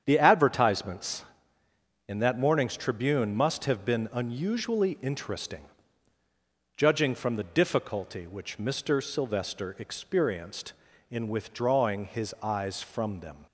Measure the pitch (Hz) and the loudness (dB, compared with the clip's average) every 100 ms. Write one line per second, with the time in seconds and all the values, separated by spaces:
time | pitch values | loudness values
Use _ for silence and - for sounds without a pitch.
0 | - 143 156 202 139 - 117 98 - 87 | 4 8 8 8 6 6 4 4 -4 -8
1 | - - - _ _ _ _ _ _ _ | -8 -10 -14 _ _ _ _ _ _ _
2 | - 104 120 127 135 156 123 - - 110 | -8 0 2 4 2 4 2 -2 -4 0
3 | 131 147 107 104 151 - - 110 101 117 | 0 2 2 2 0 0 -2 -2 0 0
4 | 110 123 120 120 185 233 226 220 190 - | 0 -4 -4 -4 -4 -4 -2 0 0 0
5 | 131 117 - 98 - 85 76 _ _ _ | -4 -4 -6 -8 -8 -12 -14 _ _ _
6 | _ _ _ _ _ _ _ - 170 151 | _ _ _ _ _ _ _ 2 4 4
7 | 143 120 123 110 92 - 175 131 - 104 | 0 0 -2 -4 -2 2 2 2 -2 -6
8 | 92 95 85 98 - - 110 139 - 139 | -6 -10 -10 -10 -10 -6 -4 -4 0 0
9 | - - 131 104 90 - 95 - 110 - | 0 -4 -2 -2 -4 -6 -8 -8 -12 -12
10 | - 185 143 90 90 - - - _ _ | -2 2 2 -2 -8 -12 -14 -18 _ _
11 | _ 120 110 110 - - 123 135 113 101 | _ -6 -2 -4 -6 -2 2 4 2 -2
12 | 98 117 107 - 107 104 98 95 - - | -6 -6 -6 -6 -4 -2 -4 -6 -8 -4
13 | 107 95 80 73 71 | -4 -4 -10 -16 -20